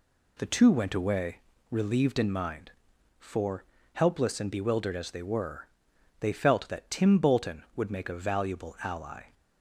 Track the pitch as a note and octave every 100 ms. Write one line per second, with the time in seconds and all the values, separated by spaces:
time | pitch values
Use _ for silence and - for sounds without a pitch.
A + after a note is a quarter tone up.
0 | _ _ _ - G#2+ - A#3+ C#3+ F#2+ G2
1 | F#2 G2 F2 - _ _ _ A2+ G#2 B2
2 | C3+ A#2+ G#2+ F#2 F2 D2+ - _ _ _
3 | _ _ - A2 G2+ F#2+ - _ _ -
4 | E3+ E3+ A#2 - G#2 G2+ G#2 A2+ G#2 F2+
5 | F2 F2+ F2+ A2+ E2+ D2 - _ _ _
6 | _ _ G#2+ G2 C#3+ A#2 - - _ -
7 | F#3+ G3 D3 B2 - D#2+ - - G#2 G2
8 | F#2 F2 G2 G2 G2 F2 F2 - F#2+ E2+
9 | D2 - - _ _ _